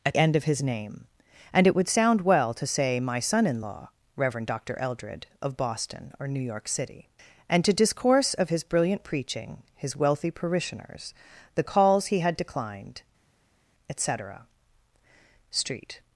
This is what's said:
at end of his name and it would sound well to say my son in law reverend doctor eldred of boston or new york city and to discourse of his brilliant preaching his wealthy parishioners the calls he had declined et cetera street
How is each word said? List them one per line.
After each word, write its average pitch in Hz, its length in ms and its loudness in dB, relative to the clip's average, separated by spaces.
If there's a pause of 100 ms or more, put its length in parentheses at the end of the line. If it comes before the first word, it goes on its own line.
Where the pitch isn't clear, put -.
at 143 120 2
end 156 200 4
of 143 80 2
his 147 180 0
name 110 420 -6 (480)
and 185 140 6
it - 80 6
would 180 140 2
sound 226 320 4
well 156 320 4
to 143 140 -6
say 127 340 0
my 123 180 -4
son 214 280 2
in 117 160 -2
law 107 300 -12 (260)
reverend 117 320 -2
doctor 117 300 -6
eldred 120 480 -8 (140)
of 135 160 -6
boston - 640 -6
or 139 80 -10
new 139 140 -4
york 120 260 -6
city - 420 -8 (400)
and 170 160 4
to 208 80 4
discourse 247 640 4
of 185 160 -2
his 165 140 0
brilliant 170 400 0
preaching - 580 -8 (140)
his 139 200 -8
wealthy 143 360 0
parishioners - 800 -6 (400)
the 160 80 0
calls 196 440 4
he 202 120 0
had 170 180 0
declined 110 680 -8 (880)
et - 100 -10
cetera 110 480 -6 (1040)
street - 500 -8 (140)